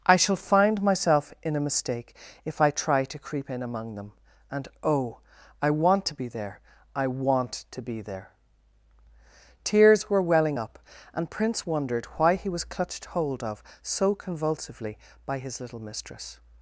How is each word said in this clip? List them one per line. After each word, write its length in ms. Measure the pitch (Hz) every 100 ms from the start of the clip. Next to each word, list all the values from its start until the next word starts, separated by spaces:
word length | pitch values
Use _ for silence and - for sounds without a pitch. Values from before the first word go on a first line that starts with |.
I 100 | -
shall 200 | 185 -
find 460 | 190 - 196 208 214
myself 500 | 202 185 175 151 - -
in 120 | 165
a 100 | 151
mistake 500 | 147 - - 120 - - - -
if 160 | - -
I 120 | 151
try 340 | - - 139
to 140 | 135 -
creep 300 | - 147 135
in 100 | 127
among 320 | 123 117 113
them; 200 | 101 101 _ _ _ _
and, 180 | 139 131 _
oh! 380 | 156 143 123 - _ - - _
I 80 | 147
want 380 | 151 170 196 -
to 80 |
be 120 | 151 123
there, 320 | 117 101 - _ _ _
I 100 | 139
want 600 | 135 127 131 131 123 - -
to 140 | -
be 180 | 120 110
there!' 300 | 107 95 - _ _ _ _ _ _ _ - - - - - _
Tears 460 | - 208 214 214 -
were 140 | 202
welling 340 | 175 160 156
up, 240 | 139 110 - _ - -
and 160 | - 170
Prince 380 | - 220 226 -
wondered 400 | 156 135 120 - -
why 160 | 160 185
he 120 | 202
was 160 | 170
clutched 420 | - - 180 - -
hold 360 | 180 151 127
of 220 | 113 107 - -
so 320 | - - 196
convulsively 880 | 202 - 165 156 156 - 131 107 107 - - -
by 140 | 139
his 200 | 131 -
little 200 | 120 117
mistress. 600 | 107 107 - - - - _ -